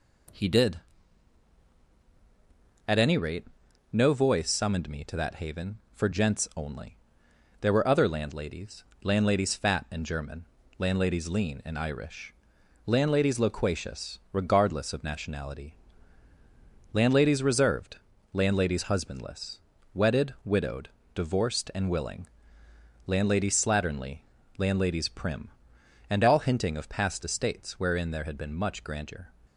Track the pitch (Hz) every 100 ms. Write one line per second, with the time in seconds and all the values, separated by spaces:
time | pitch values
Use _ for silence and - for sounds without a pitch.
0 | _ _ - - 98 110 120 87 _ _
1 | _ _ _ _ _ _ _ _ _ _
2 | _ _ - _ _ _ _ _ - 107
3 | 123 170 80 85 - - _ _ _ 110
4 | 135 131 135 98 - - 104 95 78 73
5 | 76 82 78 - 80 78 90 107 _ -
6 | 104 87 107 101 - - 73 67 - -
7 | _ _ _ _ _ _ 104 104 - 143
8 | 113 78 76 76 76 80 101 - _ -
9 | 98 104 104 98 95 - 104 90 - 82
10 | 78 82 76 82 - _ _ - 92 95
11 | 92 87 82 98 90 67 78 76 78 65
12 | 82 - - _ _ _ _ _ - 120
13 | 151 147 143 123 110 - 107 85 - -
14 | - - _ 98 92 98 101 76 - 76
15 | 78 78 - 71 69 71 73 - - -
16 | - - - - - - - - - 104
17 | 120 135 147 139 135 123 135 65 - -
18 | _ _ _ 95 95 98 92 90 - 98
19 | 78 67 - - - - _ _ - 92
20 | 110 123 143 - 104 98 71 64 - _
21 | _ - 80 95 117 - - 95 95 85
22 | 60 50 - - - - - - - _
23 | - 95 101 101 98 - 110 104 90 71
24 | 65 71 _ _ _ - 95 98 92 82
25 | - - 90 69 - - - - _ -
26 | - 104 113 151 - 127 92 76 - -
27 | 98 - - - 120 - - - 92 87
28 | 85 80 73 71 76 80 101 - - 76
29 | 76 85 87 _ -